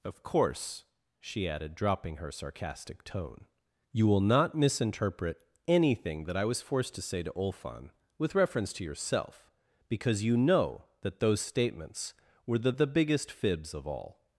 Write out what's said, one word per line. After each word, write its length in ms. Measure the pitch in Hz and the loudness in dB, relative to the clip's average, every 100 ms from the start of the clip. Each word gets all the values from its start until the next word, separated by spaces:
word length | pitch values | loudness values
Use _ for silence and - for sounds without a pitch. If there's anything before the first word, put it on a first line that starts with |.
Of 200 | 101 - | -10 -12
course," 600 | - 170 98 - - - _ _ _ _ | -2 2 2 0 -10 -12 _ _ _ _
she 280 | - 110 90 | -8 -4 -4
added, 280 | 76 78 | -4 -8
dropping 420 | 82 104 95 87 76 | 0 0 2 -2 -8
her 140 | 78 | -10
sarcastic 720 | - 71 - 82 - - - | -8 -12 -8 -8 -8 -14 -14
tone, 420 | - 101 76 50 - _ _ _ _ | -10 -8 -8 -12 -20 _ _ _ _
"you 160 | 117 107 | 2 6
will 140 | 98 | 6
not 340 | 98 127 165 | 6 4 4
misinterpret 920 | 160 139 - 110 - 104 - 85 - _ _ - | 2 2 2 -2 0 -4 -2 -6 -6 _ _ 2
anything 560 | 175 156 113 - 78 | 4 4 2 -2 -6
that 120 | 80 90 | -4 -2
I 80 | |
was 160 | 107 123 | -2 -2
forced 340 | - 131 120 | -2 -2 -2
to 60 | - | -8
say 200 | - 92 | -6 -4
to 100 | 82 | -4
Olfan 580 | - 98 - - 58 65 _ _ _ | -2 -4 -4 -12 -12 -16 _ _ _
with 180 | 156 | -2
reference 380 | 196 180 127 95 | 2 2 0 -4
to 100 | - | -6
yourself, 680 | 85 71 - 123 - - _ _ _ _ _ | -8 -8 -2 -4 -4 -14 _ _ _ _ _
because 340 | 110 127 104 | -2 0 2
you 120 | 113 120 | 4 4
know 480 | 135 180 80 60 _ _ | 6 4 2 -6 _ _
that 180 | 95 - | -8 0
those 220 | 110 104 | 2 2
statements 760 | - - - 65 78 - - - _ _ - | 0 -2 -2 -2 -12 -10 -12 -14 _ _ -2
were 100 | 117 | 2
the 140 | 123 | 2
the 180 | 131 147 | 2 2
biggest 420 | 151 151 147 - | 2 2 2 -2
fibs 440 | - 110 82 78 | -2 0 0 -4
of 120 | 76 71 | -8 -6
all. 360 | 65 50 _ _ | -8 -8 _ _